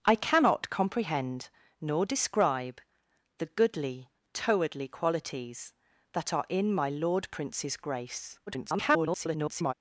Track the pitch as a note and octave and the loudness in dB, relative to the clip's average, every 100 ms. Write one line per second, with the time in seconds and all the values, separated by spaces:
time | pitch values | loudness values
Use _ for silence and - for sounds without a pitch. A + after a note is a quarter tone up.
0 | - A3 - D#4+ B3 C#3 - - F#3+ A#3+ | 4 4 4 6 6 4 -2 0 0 0
1 | F3 D3+ B2+ B2+ - _ _ _ D3+ D3+ | 0 -2 -2 -6 -10 _ _ _ -2 0
2 | F#3+ C4+ - G#3+ E3+ C3 B2+ B2+ _ _ | 0 0 0 2 2 2 -4 -12 _ _
3 | _ _ _ _ D#3+ - A3+ E3+ C#3 B2+ | _ _ _ _ -6 2 2 2 -4 -6
4 | B2+ _ _ - - G#3 D#3+ C#3 C3+ - | -14 _ _ -4 2 2 2 -4 -8 0
5 | E3 E3+ - C#3 A#2+ A#2+ - _ _ _ | 0 0 -4 -8 -8 -12 -16 _ _ _
6 | _ - - E3 - F#3 G#3 F#3+ C#3+ C#3+ | _ -6 -2 -2 0 0 2 2 0 0
7 | E3+ F#3 F#3 - C#3+ - C#3+ - D3+ C3 | 0 0 -2 -8 -6 -6 -6 -6 -4 -6
8 | B2 - - - - G3+ - F#3 - D#4 | -6 -12 -12 -14 -8 -8 -2 -2 4 4
9 | A3 F#3 D#3+ D#3 D3+ - C#3+ B2+ | 4 0 -2 -2 -2 0 -2 0